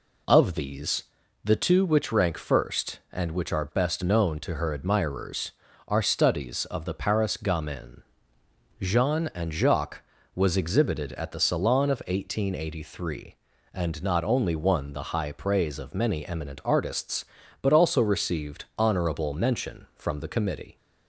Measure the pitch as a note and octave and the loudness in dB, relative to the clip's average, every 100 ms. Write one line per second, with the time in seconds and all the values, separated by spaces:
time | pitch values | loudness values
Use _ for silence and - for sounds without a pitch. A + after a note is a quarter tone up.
0 | _ _ - C3 A2+ D#2+ C#2 C#2 D2 - | _ _ 6 6 6 0 -6 -6 -6 -6
1 | - _ _ _ G#2 G#2+ - F3+ F#3+ D3+ | -8 _ _ _ 2 2 4 4 4 2
2 | - A2+ F2 D#2+ - A#2+ - - - - | 2 2 2 0 2 2 2 -6 -8 -14
3 | _ - F2 E2+ E2 D#2 D2 - F2+ - | _ -4 -2 -2 0 -2 -2 0 0 0
4 | F2+ A2 F#2 D2+ - D#2 E2 C#2+ E2+ G#2 | 2 4 2 0 -6 -4 -2 -2 0 0
5 | D#2 C2 G1+ G1+ - _ _ - - G#2+ | 0 -4 -8 -10 -10 _ _ -20 -2 0
6 | - - C#3+ E2 B1+ - - F2+ E2 E2 | 0 2 2 2 -6 -8 -6 -4 -4 -2
7 | - G#2+ G#2+ - G2+ E2+ D2+ C2+ A#1 A#1 | 0 2 0 -2 -2 0 -2 -8 -10 -18
8 | _ _ _ _ _ _ _ _ F#2 A2 | _ _ _ _ _ _ _ _ 0 2
9 | C3+ D#3 E3 F2+ E2 D#2 B2+ F2+ D2+ - | 4 0 -2 -2 -4 2 2 2 0 -8
10 | _ _ _ - F#2+ F2+ D#2+ G#2+ C3 D#2 | _ _ _ 0 2 2 2 2 2 0
11 | D2 C#2+ D#2+ - - E2+ G2+ B2+ C#3+ C3 | -4 -6 -8 -4 -2 2 2 2 2 -2
12 | - F#2+ - - G2+ E2 D#2+ D#2 D#2 - | -2 -2 -2 -4 -2 -2 -4 -6 -10 -6
13 | E2+ C2 G1+ _ _ _ _ F#2+ F2 D2+ | -4 -4 -10 _ _ _ _ -2 -2 0
14 | F#2 F2 E2+ C3 F#2+ D#2+ F2 E2 C#2+ C#2 | 0 0 2 0 2 2 2 2 0 -8
15 | C#2+ D#2+ D2+ - G2 G2+ D#2+ C#2 D2 F#2 | -4 -4 -4 -4 0 0 0 -4 -6 -2
16 | B2 D#2 D#2 E2+ C#2 C#2 A2+ D3 E2 C2+ | 0 -2 -4 -6 -6 -6 -2 0 0 -8
17 | - - - - - - C3+ D#3 F3 C#3 | -8 -10 -10 -20 -20 -4 4 4 4 4
18 | G#2+ G2 - E2+ D2 D2 - - A2 F#2+ | 2 0 0 -2 -4 -10 -14 0 2 2
19 | E2+ D2+ D2+ D2 A#2+ A#2+ - A1 - _ | 0 0 -2 0 0 0 -4 -12 -20 _
20 | - D2 D#2 A#2 G#2 D#2 - - _ _ | -4 -4 -4 -2 -2 -4 -10 -18 _ _